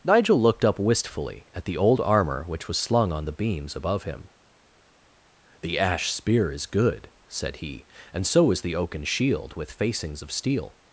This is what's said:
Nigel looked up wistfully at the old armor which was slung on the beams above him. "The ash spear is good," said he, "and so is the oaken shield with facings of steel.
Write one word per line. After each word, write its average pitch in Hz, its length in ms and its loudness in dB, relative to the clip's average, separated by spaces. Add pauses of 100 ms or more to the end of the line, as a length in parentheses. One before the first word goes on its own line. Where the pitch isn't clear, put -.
Nigel 196 380 6
looked 113 240 6
up 107 140 4
wistfully 82 720 -2
at - 120 -10
the 87 120 -4
old 107 240 4
armor 80 440 2
which 82 220 -8
was 85 100 -4
slung 113 360 2
on 78 120 -4
the 73 60 -4
beams 78 440 -4
above 95 280 -4
him. 65 260 -10 (1300)
"The 82 160 -4
ash 87 340 -2
spear 104 400 0
is 71 140 -10
good," - 440 0 (160)
said - 320 -8
he, 71 280 -12 (260)
"and 95 140 -4
so 165 240 6
is 90 120 0
the 82 140 -4
oaken 85 280 -4
shield 120 520 -2
with 78 160 -8
facings 90 500 -4
of 76 80 -16
steel. - 460 -4 (160)